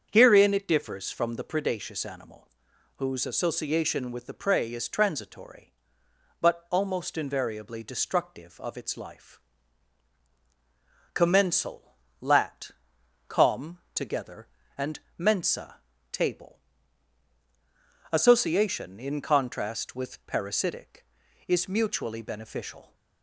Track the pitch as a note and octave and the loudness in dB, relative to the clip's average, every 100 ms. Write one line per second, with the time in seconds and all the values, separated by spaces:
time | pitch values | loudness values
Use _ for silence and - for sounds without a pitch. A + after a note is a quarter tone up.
0 | _ G#3+ B3 G3+ G3+ G3 - D3+ - G2 | _ 6 8 8 6 2 2 0 0 -8
1 | - - A#2 A#2 A2 D#3 C3+ A2 - G2+ | -8 -4 -4 -4 -4 -2 -2 -4 -6 -8
2 | G#2 F2+ F2 E2+ _ _ _ _ _ _ | -8 -10 -18 -20 _ _ _ _ _ _
3 | C3+ C3 C3+ - F3 D#3+ D3+ D#3+ D#3 D3 | -4 -2 -4 0 0 -2 -2 0 0 -2
4 | B2 A#2+ - B2 G3 F3 A#2 A#2 - - | -4 -8 -10 -6 0 0 0 -6 -6 0
5 | G#3 D#3+ G#2 - F#2 - - _ _ _ | 0 0 -10 -14 -16 -18 -20 _ _ _
6 | _ _ _ _ E3+ E3+ _ F3+ G3 F#3 | _ _ _ _ 2 2 _ 0 2 -2
7 | - E3 D3 C#3 B2 G#2+ G#2 A2+ A2 B2+ | -4 -6 -2 0 0 -4 -8 -10 -8 -6
8 | - F3+ - - E2+ - A#2+ A#2+ - - | 0 -2 -2 -18 -18 -10 -8 -8 -8 -8
9 | F#2 - - - _ _ _ _ _ _ | -10 -14 -20 -20 _ _ _ _ _ _
10 | _ _ _ _ _ _ _ _ _ _ | _ _ _ _ _ _ _ _ _ _
11 | _ - E3+ F#3+ F#3+ - G2 A#1+ _ _ | _ 2 4 4 4 -2 -4 -10 _ _
12 | _ _ C3+ C#3+ G2 _ - - _ _ | _ _ 4 4 4 _ -20 -20 _ _
13 | _ _ _ - C3+ G#2+ D3+ F3 _ - | _ _ _ 4 4 4 -8 -14 _ -8
14 | A#2+ B2+ F2+ F2+ - _ _ - D3 D3+ | -4 -6 -6 -16 -18 _ _ -6 -6 -6
15 | _ - F#3 G3+ - - D#2+ - _ _ | _ -2 0 0 -2 -4 -8 -18 _ _
16 | _ - D#3+ - - - _ _ _ _ | _ -2 -2 -2 -18 -20 _ _ _ _
17 | _ _ _ _ _ _ _ _ _ _ | _ _ _ _ _ _ _ _ _ _
18 | - D#3+ - A#3+ E3+ E3+ G#3+ - F2+ G2 | -2 4 6 6 4 2 0 -2 -8 -8
19 | C3+ D3 - D3 B2+ - G#2+ A2+ - B2+ | -4 -4 2 2 2 -4 -4 -6 -8 -6
20 | B2+ - - B2 G2 - F3+ - - - | -8 -8 -4 -4 -2 -2 -2 -4 -14 -20
21 | _ _ _ _ - F3+ - G3+ A3 - | _ _ _ _ 0 0 0 -2 -2 -2
22 | A#2+ A2+ A2+ G#2+ A2 B2 - - - _ | -6 -6 -8 -10 -6 -8 -8 -14 -20 _
23 | _ _ | _ _